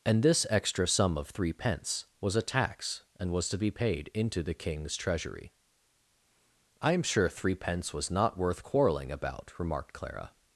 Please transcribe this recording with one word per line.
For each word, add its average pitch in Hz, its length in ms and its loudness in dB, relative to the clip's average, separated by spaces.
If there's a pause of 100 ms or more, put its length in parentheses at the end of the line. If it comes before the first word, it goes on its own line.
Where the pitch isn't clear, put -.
And 110 200 6
this - 260 4
extra 98 380 2
sum 90 280 4
of 73 140 -4
three 85 240 0
pence - 540 -4 (120)
was 98 160 -2
a 113 60 4
tax, - 600 -2 (160)
and 90 120 -2
was 87 180 0
to 98 80 -2
be 107 120 0
paid 95 460 -2
into 107 260 0
the 80 140 -4
king's 76 420 -6
treasury." 58 540 -4 (1300)
"I 151 120 4
am 180 100 2
sure 92 260 4
three - 240 0
pence 87 400 -4
was 73 160 -4
not 98 260 2
worth 90 280 0
quarrelling 76 480 2
about!" 69 480 -8
remarked 80 340 -4
Clara. - 380 -10 (240)